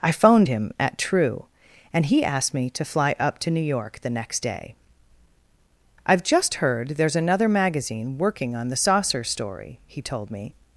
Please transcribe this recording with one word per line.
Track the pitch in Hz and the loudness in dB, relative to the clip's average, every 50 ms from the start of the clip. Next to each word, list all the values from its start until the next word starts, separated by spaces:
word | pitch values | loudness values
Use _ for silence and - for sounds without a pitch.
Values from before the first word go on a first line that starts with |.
I | - 160 | 2 0
phoned | 165 - - 220 233 226 196 | 2 6 8 8 8 8 6
him | 131 123 107 107 - - - | 4 2 -2 -4 -6 -2 -2
at | 139 131 - - | -2 -2 -2 -4
True, | - - - 185 160 123 - - - _ _ _ _ _ - - _ _ | -4 0 2 2 2 0 -2 -6 -12 _ _ _ _ _ -20 -20 _ _
and | - 170 156 | -2 0 2
he | 143 240 311 285 | 4 2 2 2
asked | - 143 131 - - - | 0 -2 -2 -4 -2 -2
me | 135 123 127 | -2 -4 -4
to | _ - 156 | _ -6 -8
fly | - - 160 143 143 139 - | -2 0 0 0 0 0 0
up | 135 147 - - | -2 -2 -2 -2
to | - 175 | -2 -2
New | 165 160 | 0 0
York | 160 151 139 120 107 110 - - | 0 0 -2 -2 -4 -8 -14 -8
the | - 123 | -6 -4
next | 120 117 113 - - - | -4 -4 -6 -6 -8 -6
day. | - 123 98 60 50 - - _ _ _ _ _ _ _ - _ _ _ _ _ _ _ _ _ _ _ _ _ _ _ _ _ _ | -4 -6 -6 -6 -12 -14 -18 _ _ _ _ _ _ _ -20 _ _ _ _ _ _ _ _ _ _ _ _ _ _ _ _ _ _
"I've | - 190 180 | 4 4 4
just | 180 - 302 349 381 - - | 4 2 2 2 2 0 -2
heard | - 170 135 123 117 120 135 151 | 0 0 0 0 0 -4 -6 -2
there's | 147 156 156 143 | 0 0 2 2
another | 170 160 175 185 196 226 220 | 0 2 2 2 2 2 2
magazine | 208 202 190 185 156 147 120 - 113 110 113 127 135 135 | 2 2 2 2 0 -2 -4 -4 -6 -6 -6 -6 -4 -2
working | 175 208 214 - 135 120 120 | -2 -2 -2 -2 -6 -4 -4
on | 117 120 123 | -4 -4 -4
the | 131 | -2
saucer | - - 196 190 202 196 - - 127 113 | 0 2 4 2 2 2 0 -4 -4 -4
story," | - - - 117 101 95 - - - 127 - - | -6 -6 -6 -6 -8 -8 -10 -12 -14 -18 -20 -20
he | _ - 147 | _ -14 -12
told | - - 135 113 104 101 | -10 -8 -8 -8 -8 -8
me. | 107 101 104 123 - _ _ _ _ | -10 -10 -10 -12 -14 _ _ _ _